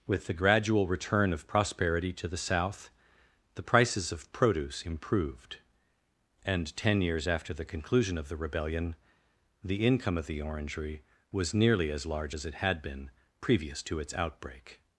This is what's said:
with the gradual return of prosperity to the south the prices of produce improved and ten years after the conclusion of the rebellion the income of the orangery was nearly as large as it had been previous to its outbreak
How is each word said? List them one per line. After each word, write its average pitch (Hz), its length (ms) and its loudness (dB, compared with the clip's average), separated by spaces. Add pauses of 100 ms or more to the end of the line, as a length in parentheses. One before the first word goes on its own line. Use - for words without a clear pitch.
with 95 200 -2
the - 60 -4
gradual 104 540 4
return 95 440 2
of 80 160 -2
prosperity 90 640 2
to - 140 -8
the 90 100 -4
south 95 520 -2 (640)
the - 80 -8
prices 120 480 4
of - 200 -10
produce 78 520 0
improved 82 760 -2 (840)
and 87 320 -2
ten 104 260 2
years 82 260 0
after 82 260 -2
the 78 120 -6
conclusion 95 520 0
of 73 120 -6
the 80 80 -6
rebellion 80 580 -2 (680)
the 98 220 0
income 117 320 2
of 76 80 -4
the 78 160 -6
orangery 76 600 -6 (280)
was 92 220 -2
nearly 104 380 4
as 73 140 -6
large 78 300 -4
as 76 120 -8
it 76 100 -8
had 85 260 -2
been 69 280 -10 (300)
previous 78 440 0
to 82 160 -4
its 73 140 -8
outbreak - 680 -8 (180)